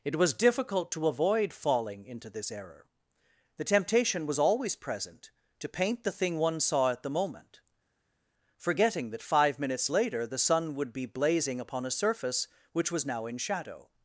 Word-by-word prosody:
It 145 - -3
was 175 -2 +4
difficult 235 -6 +2
to 160 0 0
avoid 205 +6 +2
falling 110 -8 -1
into 120 -1 -12
this 105 0 -6
error. 100 -5 -13 0.7
The - - -4
temptation 205 -1 +3
was 150 -1 -2
always 215 - +3
present - - -8 0.3
to - - -7
paint 225 +6 -2
the 200 - 0
thing 180 -5 -1
one 160 0 +1
saw 130 -4 +4
at 125 0 -6
the 140 - -5
moment, 185 +6 -5 1.0
forgetting 190 - +1
that 115 - -9
five 150 -2 +4
minutes 135 -2 0
later 155 - 0
the 130 +1 -6
sun 165 +2 +3
would 140 -3 -4
be 130 +1 -6
blazing 140 0 0
upon 125 +1 -6
a 130 - -5
surface 130 - 0 0.2
which 170 +1 0
was 165 -4 -1
now 115 -4 -4
in 120 +1 -7
shadow. 125 - -5
150 Hz, 175 wpm, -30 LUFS, 125-185 Hz, 1.0 s, was